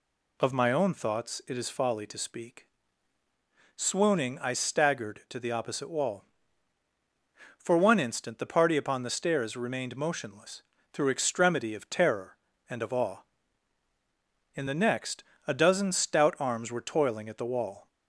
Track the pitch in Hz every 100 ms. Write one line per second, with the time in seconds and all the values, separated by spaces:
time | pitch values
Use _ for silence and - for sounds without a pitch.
0 | _ _ _ _ 135 131 123 135 190 -
1 | 110 107 - - - 123 113 - 131 110
2 | 104 107 - 120 117 - _ _ _ _
3 | _ _ _ _ _ _ _ - - 185
4 | 208 190 123 135 127 123 - - 147 131
5 | 107 107 _ 123 120 117 113 110 139 160
6 | 131 98 _ _ _ _ _ _ _ _
7 | _ _ _ _ - _ - 170 196 220
8 | 123 - - 113 - 170 165 151 127 131
9 | 123 - 180 156 113 123 123 127 127 120
10 | 156 165 113 101 - - _ _ _ -
11 | 139 127 - - 180 156 113 107 - -
12 | 170 104 92 _ _ _ _ 120 110 123
13 | 110 95 _ _ _ _ _ _ _ _
14 | _ _ _ _ _ - 139 143 220 113
15 | - - _ _ - 135 165 190 196 180
16 | - 160 151 - 135 117 113 120 - 117
17 | 135 110 107 107 120 123 104 101 _ _